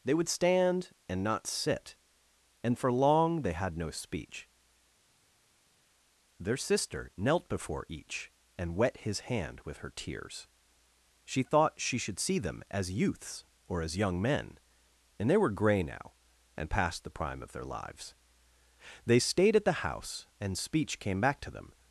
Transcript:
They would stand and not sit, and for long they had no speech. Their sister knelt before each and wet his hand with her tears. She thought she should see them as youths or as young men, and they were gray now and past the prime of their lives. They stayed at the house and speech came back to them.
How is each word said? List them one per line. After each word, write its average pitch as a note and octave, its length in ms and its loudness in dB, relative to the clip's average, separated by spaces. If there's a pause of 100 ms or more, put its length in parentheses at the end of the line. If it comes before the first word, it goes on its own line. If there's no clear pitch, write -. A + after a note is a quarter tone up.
They B2 100 2
would E3 160 2
stand F3+ 640 4 (160)
and F#2 160 -2
not G#2+ 240 0
sit, - 480 -4 (680)
and A#2+ 140 2
for B2+ 140 2
long D3+ 520 4
they F#2 100 0
had E2+ 240 -4
no E2 140 -4
speech. - 580 -10 (1900)
Their G#2 180 -2
sister D#2 600 -2
knelt C3+ 320 0
before E2 400 -4
each - 420 -10 (260)
and E2+ 200 -4
wet A#2+ 220 2
his G#2 220 -4
hand D#2 440 -4
with - 140 -10
her - 160 -12
tears. - 540 -10 (760)
She - 180 -2
thought - 380 4
she - 180 -2
should G#2 200 -6
see F#3+ 200 0
them C2+ 320 -4
as F#2 200 -2
youths - 540 -2 (220)
or E2+ 160 -2
as E2 140 -4
young F#2+ 260 2
men, F2 360 -2 (600)
and G#2 100 2
they F3+ 80 6
were F3+ 140 4
gray G2+ 320 4
now - 300 -8 (440)
and D#2+ 140 -4
past F2 340 0
the - 60 -8
prime C2+ 320 -6
of - 100 -14
their B1 120 -10
lives. A1+ 500 -12 (920)
They A#2 140 8
stayed G#3 380 4
at G#3 80 6
the - 180 2
house - 440 -6 (140)
and G2 160 -2
speech - 420 -2
came G2 220 -2
back C3+ 200 2
to - 100 -10
them. - 240 -14 (160)